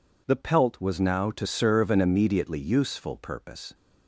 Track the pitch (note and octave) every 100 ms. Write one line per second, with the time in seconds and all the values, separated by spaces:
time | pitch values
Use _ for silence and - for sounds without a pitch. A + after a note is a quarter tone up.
0 | _ _ - C3 - D#3+ B2+ - F#2+ E2+
1 | F#2+ F#2 G#2 - G2 - A2+ A2 G2+ G2+
2 | F2+ F#2 G#2+ F#2+ - D2+ C#2+ B2 C3+ -
3 | D2 A#1+ - B1 - - - - _ _